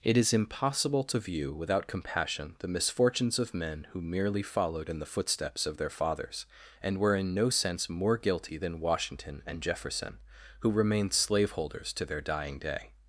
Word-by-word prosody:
It 115 +1 +5
is 115 -1 +7
impossible 135 +5 +2
to 125 -2 0
view 80 -10 -4
without 80 +2 0
compassion 75 +4 -3
the 95 - -7
misfortunes 120 +7 +3
of 120 -2 -2
men 80 -4 -5
who 90 - -7
merely 95 +4 0
followed 80 -5 -2
in 80 - -4
the 75 - -8
footsteps - - 0
of - - -5
their - - -3
fathers, - - -3 0.3
and 95 0 -1
were 105 +1 +5
in 95 -1 -1
no 115 +5 +3
sense 100 -9 +2
more 95 +7 +2
guilty 90 -8 -1
than 85 +1 -5
Washington 80 -3 -2
and 85 0 -8
Jefferson, - - -3 0.4
who 115 - +3
remained 105 -2 +3
slaveholders 105 0 +2
to - - -3
their - - -4
dying 75 -3 -4
day. - - -6
95 Hz, 175 wpm, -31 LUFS, 85-110 Hz, 0.4 s, is